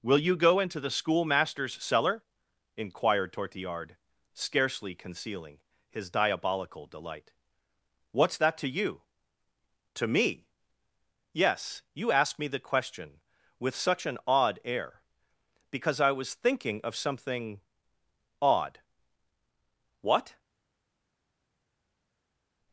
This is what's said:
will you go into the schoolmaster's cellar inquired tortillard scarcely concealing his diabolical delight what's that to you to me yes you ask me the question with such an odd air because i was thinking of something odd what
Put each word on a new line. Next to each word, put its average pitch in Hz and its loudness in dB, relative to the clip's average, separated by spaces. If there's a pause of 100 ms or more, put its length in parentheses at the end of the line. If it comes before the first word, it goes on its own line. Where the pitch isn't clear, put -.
will 131 4
you 170 2
go 170 6
into 180 -4
the 135 -6
schoolmaster's 156 0
cellar 156 2 (520)
inquired 101 0
tortillard 90 -8 (360)
scarcely 127 -2
concealing 85 -12 (320)
his 98 -8
diabolical 95 0
delight 78 -12 (760)
what's 147 2
that 156 4
to 147 -4
you 135 -4 (920)
to 117 -2
me 123 0 (840)
yes - 0 (100)
you 214 -2
ask 143 2
me 151 -4
the 131 -4
question 87 -4 (380)
with 123 -2
such - 0
an 131 -4
odd 127 4
air 113 -6 (680)
because 135 -2
i 139 6
was 131 -4
thinking 135 0
of 117 -4
something 120 -4 (800)
odd 95 2 (1200)
what 135 0 (2250)